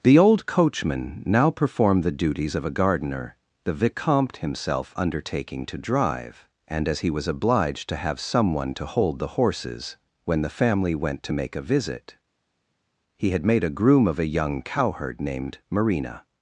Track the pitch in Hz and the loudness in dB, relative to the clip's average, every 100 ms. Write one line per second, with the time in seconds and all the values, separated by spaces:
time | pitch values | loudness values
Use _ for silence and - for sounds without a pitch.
0 | 123 147 202 220 - - 160 - 80 67 | 10 8 8 4 2 2 2 2 -4 -2
1 | 64 71 - 110 151 - 147 - 107 95 | -6 -6 0 4 2 2 -2 2 4 4
2 | 85 71 80 73 76 76 73 71 95 85 | 2 0 -2 0 -2 -2 -4 0 0 0
3 | 71 67 60 _ _ _ - 76 117 - | -2 -6 -8 _ _ _ -6 -2 -2 -2
4 | - 139 135 - 78 65 - 67 67 - | 0 2 0 -4 -6 -4 -4 -4 -4 -2
5 | 90 78 - 76 67 67 64 76 64 131 | -2 -2 -4 -6 -6 -8 -8 -10 -2 0
6 | 104 62 58 - _ _ _ 78 76 76 | 0 -2 -10 -18 _ _ _ -2 -2 0
7 | 90 76 71 71 107 120 78 69 - 80 | -2 -2 -4 -2 0 2 0 -4 -8 -6
8 | 82 71 - 127 101 76 67 67 71 - | -4 -6 0 2 2 0 -4 -6 -4 0
9 | 92 67 71 - 117 - 64 58 - - | 0 -2 -6 0 0 0 -8 -10 -12 -16
10 | _ _ - 80 73 - 120 101 90 78 | _ _ -2 -2 -2 0 0 2 0 -2
11 | 76 67 - 73 67 78 73 139 101 62 | -4 -6 -6 -6 -4 -8 -2 -2 -2 -10
12 | - - _ _ _ _ _ _ _ _ | -14 -20 _ _ _ _ _ _ _ _
13 | _ _ 104 87 87 113 87 71 113 143 | _ _ -2 0 2 2 0 2 4 6
14 | 101 76 80 80 73 69 - - 120 - | 4 2 -2 0 -2 -4 -6 -2 -2 -2
15 | 67 62 71 65 69 - _ 98 110 85 | -8 -6 -6 -4 -8 -10 _ 0 0 0
16 | 64 55 _ _ | -4 -10 _ _